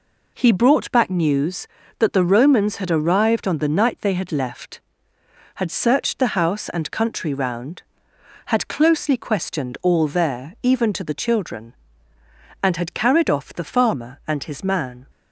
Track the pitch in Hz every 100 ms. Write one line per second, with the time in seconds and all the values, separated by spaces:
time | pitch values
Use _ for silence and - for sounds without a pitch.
0 | _ _ _ - 240 185 240 294 - 240
1 | - 185 156 139 151 185 - _ - _
2 | - 190 175 202 285 254 208 - 185 160
3 | 156 190 220 226 202 160 147 160 233 -
4 | 202 180 180 151 127 - - - _ _
5 | _ _ _ _ - - 175 - 233 262
6 | - - 240 196 170 202 - 170 156 -
7 | 226 - 165 135 131 120 127 180 _ _
8 | _ _ - - - 220 - - 311 320
9 | - 262 - 196 - - 127 120 180 170
10 | 151 170 160 123 139 - 247 254 226 190
11 | 170 147 - 226 - 110 117 _ _ _
12 | _ _ _ _ - - 190 165 175 -
13 | 240 302 277 147 - - 160 247 247 143
14 | 117 135 - 147 - 143 190 190 131 123
15 | 127 _ _